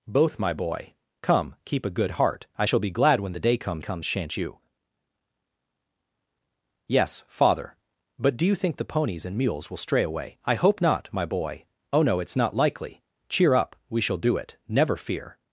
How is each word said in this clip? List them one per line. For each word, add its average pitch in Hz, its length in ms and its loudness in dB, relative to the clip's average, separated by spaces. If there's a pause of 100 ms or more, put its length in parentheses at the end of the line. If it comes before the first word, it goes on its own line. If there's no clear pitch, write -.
"Both, 139 320 2
my 92 140 0
boy. 82 400 -6 (280)
Come, 107 340 2 (100)
keep 139 200 -4
a 98 60 -2
good 90 200 0
heart. 101 360 0 (100)
I 107 80 2
shall 110 160 2
be 101 120 -2
glad 123 300 2
when 95 120 -4
the 87 80 -8
day 120 160 2
comes 82 280 -6
comes 85 260 -8
shan't 85 300 -4
you?" 80 240 -6 (2250)
"Yes, 123 400 2
father. 90 480 2 (420)
But 127 160 2
do 139 100 0
you 196 100 2
think 175 240 -2
the 107 60 -4
ponies 107 400 -2
and 92 120 -6
mules 92 320 -2
will 92 80 -8
stray 127 260 0
away?" 78 400 -6
"I 123 120 0
hope 196 260 2
not, 147 320 0
my 95 120 -2
boy. 80 380 -4 (300)
Oh 151 100 4
no, 101 160 2
it's 90 160 -6
not 123 180 0
likely. 131 480 -4 (280)
Cheer 156 260 4
up; - 220 0 (120)
we 113 120 0
shall 101 160 -2
do 104 180 2
it, - 220 -8 (100)
never 127 300 2
fear." - 420 -8 (140)